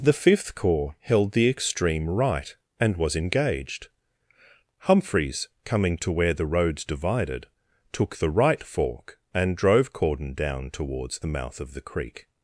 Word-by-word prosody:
The 150 +2 +7
Fifth 180 +7 +4
Corps 80 -6 0
held 100 0 +2
the 115 +1 +5
extreme 85 - 0
right - - -1 0.2
and 110 -5 +2
was 80 -2 0
engaged. 80 -5 -1 0.9
Humphreys, 180 - +2 0.2
coming 95 -5 +1
to 90 +2 -3
where 85 0 +2
the 80 -2 -3
roads 85 -1 0
divided, 75 -4 -3 0.5
took - - -2
the 80 - 0
right - - +4
fork - - -5
and 90 -1 0
drove 105 +8 +5
Cordon 70 -3 -2
down 65 -3 -4
towards 65 -5 -6
the 80 - -6
mouth 65 -4 -6
of - - -10
the - - -11
creek. - - -9
80 Hz, 150 wpm, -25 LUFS, 75-95 Hz, 0.9 s, The